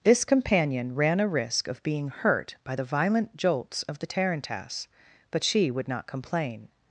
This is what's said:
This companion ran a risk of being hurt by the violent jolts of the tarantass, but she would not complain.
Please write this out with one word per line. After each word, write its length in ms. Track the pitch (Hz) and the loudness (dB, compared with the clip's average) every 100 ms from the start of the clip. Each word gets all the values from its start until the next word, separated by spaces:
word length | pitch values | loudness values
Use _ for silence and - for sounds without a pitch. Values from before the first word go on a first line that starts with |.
This 220 | 214 240 | 8 6
companion 680 | - 269 - 185 151 127 123 | 6 2 4 2 2 -2 -2
ran 240 | 127 151 180 | 2 2 4
a 80 | 208 | 2
risk 400 | 151 117 - - | 0 -2 -4 -4
of 160 | 123 | -4
being 260 | 156 151 143 | -2 -2 -4
hurt 480 | - 220 120 - - | 0 2 2 -2 -16
by 140 | - 135 | -8 -6
the 80 | |
violent 520 | 127 143 180 226 214 - | -2 0 2 0 -2 0
jolts 460 | 185 139 - - | 0 0 -4 -8
of 140 | - 151 | -8 -8
the 80 | - | -6
tarantass, 800 | - 190 160 - 107 - - - _ _ _ _ | -2 -2 -2 -6 -10 -8 -12 -12 _ _ _ _
but 100 | 165 | -4
she 300 | - 220 156 | 0 2 2
would 180 | 123 127 | 0 -4
not 180 | 123 - | -6 -6
complain. 640 | 135 - 170 143 110 107 _ _ | -10 -4 -4 -4 -8 -16 _ _